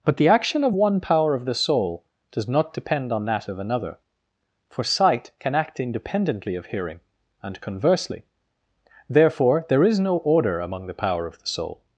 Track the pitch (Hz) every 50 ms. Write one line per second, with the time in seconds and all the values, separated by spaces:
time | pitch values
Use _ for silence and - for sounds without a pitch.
0 | _ 156 143 - 151 160 208 240 - - - 302 285 254 202 185 208 208 202 190
1 | - - 170 160 156 156 143 123 123 131 120 - - - 151 123 101 87 85 -
2 | _ _ _ _ _ _ - 123 107 101 127 147 156 156 - - - - 156 143
3 | 131 120 117 107 104 110 110 104 - - 95 92 98 104 120 123 104 82 - _
4 | _ _ _ _ _ _ _ _ _ _ _ _ _ _ - - 120 - - -
5 | 196 185 131 123 - - _ _ - 135 135 156 156 - _ - 131 123 117 -
6 | _ - - 208 202 165 117 101 - 107 90 87 85 - - 101 90 82 80 82
7 | _ _ _ _ _ _ _ _ - 101 92 - - 110 98 95 107 156 185 165
8 | - - 87 87 _ _ _ _ _ _ _ _ _ _ _ _ _ _ _ -
9 | _ - 123 147 160 156 156 - 135 123 135 160 160 - 135 135 170 220 226 190
10 | 190 190 180 165 - 151 156 165 127 104 87 85 87 87 92 92 95 90 87 -
11 | 107 98 90 85 85 82 - _ _ - - - 82 82 - _ _ _ _